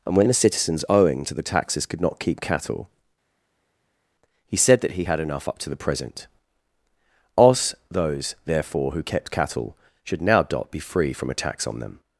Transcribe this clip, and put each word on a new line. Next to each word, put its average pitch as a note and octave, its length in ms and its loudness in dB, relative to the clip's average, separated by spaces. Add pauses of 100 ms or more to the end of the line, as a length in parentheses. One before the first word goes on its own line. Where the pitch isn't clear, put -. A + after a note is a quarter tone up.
And F#2 120 2
when G2+ 100 6
the B2 60 4
citizens - 560 2
owing D#2+ 360 4
to C2+ 100 -8
the D2 80 -6
taxes - 440 -2
could D#2+ 140 -8
not - 180 0
keep - 220 -4
cattle, - 480 -4 (1600)
he G2+ 100 -4
said B2+ 240 6
that - 100 -2
he F2 140 -4
had E2 160 0
enough D2+ 280 -4
up - 120 -6
to - 100 -8
the C#2+ 60 -6
present; C#2 520 -6 (1080)
os B2+ 380 6 (140)
those D#2 460 -2 (100)
therefore D2 460 -2
who D#2 120 -4
kept - 280 -4
cattle B1+ 460 -4 (260)
should D#2 180 -6
now G2 220 4
dot - 280 -4
be D#2 80 -8
free D2+ 340 -2
from B1+ 160 -8
a C2 60 -6
tax - 320 -6
on A1+ 120 -8
them. G#1 200 -12 (200)